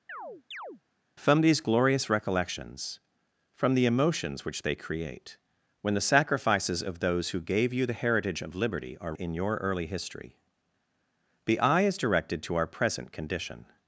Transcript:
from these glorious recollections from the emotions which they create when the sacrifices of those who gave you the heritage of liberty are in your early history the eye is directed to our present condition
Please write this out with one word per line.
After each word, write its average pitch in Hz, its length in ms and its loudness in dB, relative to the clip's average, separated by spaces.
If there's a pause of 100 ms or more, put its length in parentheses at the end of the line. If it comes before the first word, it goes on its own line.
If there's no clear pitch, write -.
(1200)
from 151 220 4
these 160 180 4
glorious 131 500 2
recollections 90 920 -2 (520)
from 131 220 2
the 123 120 6
emotions 120 580 2
which - 180 -6
they 73 140 0
create 80 600 -8 (440)
when 104 140 0
the 101 60 2
sacrifices 113 800 2
of 87 200 -6
those 87 300 0
who 90 100 -4
gave 110 320 0
you 127 140 0
the 117 140 -6
heritage 104 400 0
of 82 140 -10
liberty 90 460 -4
are 82 120 -4
in 85 220 -4
your 98 240 -2
early 92 260 -2
history - 500 -8 (1120)
the 110 140 2
eye 147 240 4
is 196 160 0
directed 87 460 0
to 87 100 -2
our 82 120 2
present 90 460 -2
condition 76 540 -8 (220)